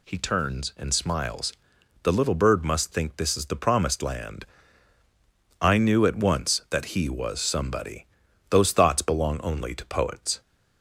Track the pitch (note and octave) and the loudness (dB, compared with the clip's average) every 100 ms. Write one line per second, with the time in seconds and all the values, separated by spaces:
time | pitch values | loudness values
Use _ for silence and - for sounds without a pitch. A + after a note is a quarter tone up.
0 | - F2+ - G2 C#2+ C2 C2 - C#2+ - | -10 -8 -2 -2 -2 -6 -8 -8 -4 -4
1 | E2+ E2 B1 A1 - - _ _ _ _ | -2 -4 -6 -8 -10 -10 _ _ _ _
2 | F2 G2 C#3 E2 G#2+ G2+ D#2+ D#2 - - | 0 2 0 4 4 4 0 -2 -2 -4
3 | D#2 - D#2+ - D2 D2+ - A#2 D#2+ - | -4 -4 -6 -4 -6 -4 0 2 0 -2
4 | C2+ B1+ G#1+ G1+ - _ _ _ _ _ | -4 -6 -10 -14 -18 _ _ _ _ _
5 | _ _ _ _ _ _ F2+ G#2 A2 A2 | _ _ _ _ _ _ 2 4 4 4
6 | G#2+ A2+ G2+ C#2+ - - _ D2 - G2 | 4 4 2 2 -2 -4 _ -4 -4 -4
7 | D2 B1 A#1+ G1+ - D#2 C2 - - - | -4 -4 -6 -6 -4 -4 -4 -6 -10 -14
8 | _ _ _ _ _ F#2+ G2+ - E2+ C#2 | _ _ _ _ _ 4 4 6 6 4
9 | - D#2+ D#2 D#2 F2 D2 B1 B1 - - | 0 0 0 -2 -4 -4 -6 -10 -6 -2
10 | B1+ - - - _ _ _ _ | -2 -4 -8 -8 _ _ _ _